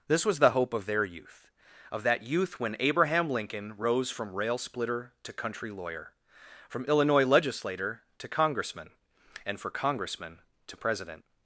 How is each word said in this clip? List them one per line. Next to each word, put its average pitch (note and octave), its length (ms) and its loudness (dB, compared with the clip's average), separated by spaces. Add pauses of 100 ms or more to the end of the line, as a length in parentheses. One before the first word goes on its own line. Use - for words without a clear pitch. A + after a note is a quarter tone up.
This E3 180 4
was E3 140 2
the C#3 120 10
hope B2+ 220 2
of G#2 120 -2
their G#2 200 2
youth, - 440 -16 (420)
of G#2+ 120 -6
that A#2 200 2
youth E3 360 -2
when A2 200 -2
Abraham D#3 500 2
Lincoln G#2+ 480 -6
rose A#2+ 340 0
from G#2 220 -8
rail A2 240 -2
splitter A#2+ 560 -6 (100)
to - 100 -12
country A2+ 380 -8
lawyer, F2 420 -10 (540)
from B2 180 -6
Illinois C#3+ 400 6
legislator A#2 760 2 (140)
to - 100 -12
congressman A2 640 -2 (560)
and G2+ 140 -6
for - 120 -8
congressman F2+ 680 -4 (280)
to - 100 -16
President. F#2+ 460 -6 (220)